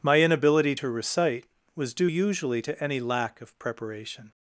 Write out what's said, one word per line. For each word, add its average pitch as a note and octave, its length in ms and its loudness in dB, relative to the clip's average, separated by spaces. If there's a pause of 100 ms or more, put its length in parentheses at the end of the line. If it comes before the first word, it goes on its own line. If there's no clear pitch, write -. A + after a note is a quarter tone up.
My D3 160 6
inability D3 560 4
to C3+ 140 -6
recite B2 560 -2 (300)
was C3 180 -6
due F3+ 140 0
usually E3+ 600 0
to D3 200 -6
any C#3+ 160 -2
lack A#2+ 420 -4
of - 180 -20
preparation. G#2+ 720 -10 (240)